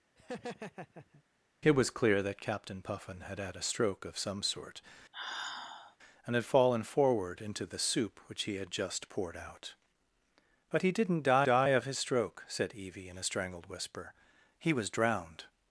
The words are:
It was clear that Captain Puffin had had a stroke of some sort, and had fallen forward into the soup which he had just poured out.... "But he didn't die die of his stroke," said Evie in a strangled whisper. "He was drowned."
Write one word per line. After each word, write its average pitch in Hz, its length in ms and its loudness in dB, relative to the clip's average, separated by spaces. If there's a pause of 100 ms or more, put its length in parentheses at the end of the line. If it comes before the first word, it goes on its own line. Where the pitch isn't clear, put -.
(1600)
It 156 120 10
was 127 140 4
clear 101 320 4
that 98 200 -4
Captain 101 400 -6
Puffin 98 400 -8
had 98 180 -10
had 95 160 -8
a 87 60 -10
stroke - 420 0
of 85 140 -8
some 101 240 -4
sort, - 400 -6 (1400)
and 120 80 -2
had 117 120 2
fallen 123 380 6
forward 107 580 2
into 104 240 -6
the 92 120 -10
soup - 400 -2 (100)
which - 160 -6
he 107 100 -4
had 95 160 -6
just - 400 -4
poured 85 260 -4
out.... - 380 -14 (960)
"But 160 100 4
he 185 100 4
didn't 180 320 0
die 135 260 6
die 131 280 6
of 127 160 4
his 131 140 -6
stroke," 117 480 0
said - 280 -4
Evie 95 340 -12
in 90 80 -14
a 92 60 -10
strangled 92 440 -4
whisper. 90 460 -10 (460)
"He 160 160 0
was 104 160 -2
drowned." 98 540 0 (260)